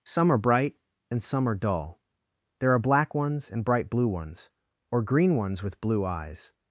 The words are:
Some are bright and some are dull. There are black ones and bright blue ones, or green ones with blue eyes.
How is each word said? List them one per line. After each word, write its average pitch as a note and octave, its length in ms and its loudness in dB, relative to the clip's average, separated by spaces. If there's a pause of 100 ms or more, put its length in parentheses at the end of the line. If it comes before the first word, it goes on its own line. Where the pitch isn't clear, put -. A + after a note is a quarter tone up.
Some E3+ 280 2
are C3 60 4
bright B2 380 2 (340)
and A#2+ 120 -2
some C3 260 -2
are A2 80 0
dull. F2+ 440 -4 (600)
There B2+ 140 4
are B2 60 4
black C#3 340 2
ones D3 360 -2
and G#2+ 160 -4
bright A#2+ 240 0
blue A#2+ 180 2
ones, E2 420 -6 (420)
or A#2+ 100 2
green D#3 340 2
ones G2 280 -2
with G2+ 180 -8
blue G#2+ 240 0
eyes. D#2+ 480 -8 (160)